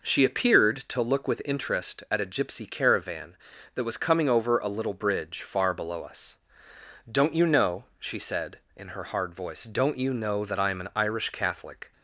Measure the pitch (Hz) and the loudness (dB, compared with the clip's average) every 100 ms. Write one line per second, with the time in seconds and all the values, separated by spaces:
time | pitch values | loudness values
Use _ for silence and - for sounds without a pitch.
0 | - - 131 - 240 190 107 131 - - | 0 2 2 2 4 6 6 0 -4 -2
1 | 120 139 - 117 - 139 - 95 - - | 0 0 0 -2 -2 -4 -2 -2 -2 -10
2 | - 104 95 110 135 - 104 - 131 107 | -4 -2 -2 -4 -4 -4 -8 0 2 2
3 | 87 82 76 - - - - - 117 - | 0 -10 -10 -18 -20 -20 -10 -6 -4 -4
4 | - 165 147 120 113 120 104 104 110 95 | 2 2 4 2 4 0 0 -2 -4 -2
5 | 107 95 78 - - 101 95 87 82 85 | 0 0 -4 -10 -4 2 2 0 -4 -6
6 | 73 - - - _ - - - - - | -8 -12 -14 -18 _ -20 -20 -20 -20 -20
7 | - 123 147 160 170 147 98 90 - _ | -2 2 2 4 4 6 4 0 -10 _
8 | - 104 - 87 80 - _ - 95 95 | -8 -6 -4 -4 -4 -10 _ -18 -12 -10
9 | 87 104 90 87 90 80 113 110 139 127 | -4 -2 -2 -4 -8 -6 -4 2 2 2
10 | 131 123 107 104 104 98 98 92 92 107 | -2 0 0 -2 0 2 2 0 -4 0
11 | 107 110 - - 95 - 76 - - _ | 0 0 -4 0 -2 -2 -12 -16 -20 _